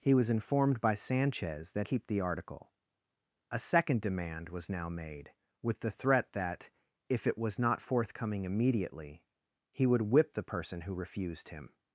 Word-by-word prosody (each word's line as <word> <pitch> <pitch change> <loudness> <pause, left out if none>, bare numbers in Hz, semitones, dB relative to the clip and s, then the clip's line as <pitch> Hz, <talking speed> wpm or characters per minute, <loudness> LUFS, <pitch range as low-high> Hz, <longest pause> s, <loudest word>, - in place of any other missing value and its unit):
He 135 -1 +6
was 120 -2 +5
informed 135 +3 +2
by 110 -2 +4
Sanchez 105 - -1
that 105 0 -2
keep 125 +2 -3
the 105 -2 0
article. 90 -3 -5 0.8
A - - -2
second 155 -9 +4
demand 85 -5 -4
was 90 -1 -6
now 85 -4 -4
made, 80 -4 -10 0.3
with 115 -2 -2
the 115 - -1
threat 130 +2 +3
that 90 -3 -5 0.4
if - - 0
it - - +2
was 110 -1 -2
not 120 -1 +3
forthcoming 115 -4 -2
immediately, 95 - -1 0.4
he 130 - +2
would 125 -2 +5
whip 130 +9 +5
the - - -3
person 85 - -6
who 95 +3 -6
refused 90 -2 -6
him. - - -14
105 Hz, 165 wpm, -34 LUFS, 90-125 Hz, 0.8 s, He